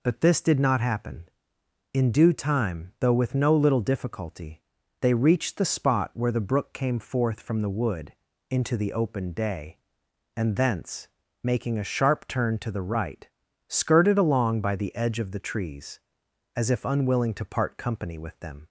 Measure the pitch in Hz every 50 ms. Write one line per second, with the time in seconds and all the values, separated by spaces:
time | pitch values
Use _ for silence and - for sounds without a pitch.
0 | _ 123 117 _ - 170 170 - - 165 156 131 139 135 131 123 117 123 110 107
1 | - - 65 80 85 _ _ _ _ _ _ _ _ _ _ _ _ _ - 135
2 | 131 123 107 143 160 175 165 - - 147 147 139 113 92 87 82 82 90 _ _
3 | 127 123 120 123 127 - - 139 143 147 160 151 147 147 135 123 101 127 135 -
4 | - 123 - - 87 82 _ - 85 78 78 _ _ _ _ _ _ _ _ _
5 | - 123 123 113 123 156 175 175 - - - - 196 - - - - 139 120 104
6 | 92 - _ - 120 120 107 113 101 98 131 143 - _ _ - 135 127 123 117
7 | - - - 127 120 117 107 - - - 113 110 107 101 95 107 120 117 95 82
8 | 73 76 - _ _ _ _ _ _ _ 131 127 120 - 120 101 104 98 - 107
9 | 117 - - 101 92 90 82 - 110 107 95 78 76 78 - _ _ _ _ _
10 | _ _ _ _ _ _ _ 113 113 113 101 107 131 127 107 85 - - - -
11 | - _ _ _ _ _ _ _ - 123 123 123 - 120 117 107 101 - - -
12 | 139 139 151 - - - - 127 120 113 113 107 - 117 95 101 92 92 113 117
13 | 98 78 - _ - _ _ _ _ _ _ _ _ _ - - - - 160 165
14 | 175 202 202 202 185 156 139 127 120 113 113 110 98 101 101 92 104 95 - 107
15 | 117 120 110 117 107 95 95 98 - - - 113 92 80 71 69 69 - - -
16 | _ _ _ _ _ _ _ _ _ _ _ 123 117 113 127 - - - 139 143
17 | 135 127 127 123 120 117 104 - - - - - 104 - _ - - 127 113 -
18 | - 85 82 80 78 80 - _ - 80 71 73 78 _